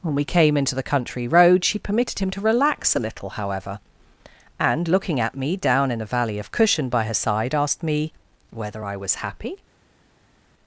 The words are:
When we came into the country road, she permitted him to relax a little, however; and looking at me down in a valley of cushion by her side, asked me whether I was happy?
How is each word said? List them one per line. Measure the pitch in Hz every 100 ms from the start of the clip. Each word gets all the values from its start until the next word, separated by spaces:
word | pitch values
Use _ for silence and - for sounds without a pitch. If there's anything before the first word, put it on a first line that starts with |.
When | 165
we | 143
came | 147 175 156 147
into | 139
the | 131
country | - 143 120 123 120
road, | 165 175 180
she | - 214
permitted | - 208 247 -
him | 190
to | 196
relax | 214 233 294 - -
a | 139
little, | 110 - 98
however; | - 98 95 98 104 _ _ - _ - - - -
and | 147 127 165
looking | 185 - 139
at | 113
me | - 135
down | 190 139 127 139
in | 113
a |
valley | 107 123 117 104
of | 104
cushion | - - - 131
by | 120
her | 107
side, | 104 117 107 120
asked | 151 143 -
me | 160 151 156 - _ _ _
whether | 117 107 107
I | 104 101
was | 98 -
happy? | 104 - 240 392 _ _ _ _ _ _ _ _ _ _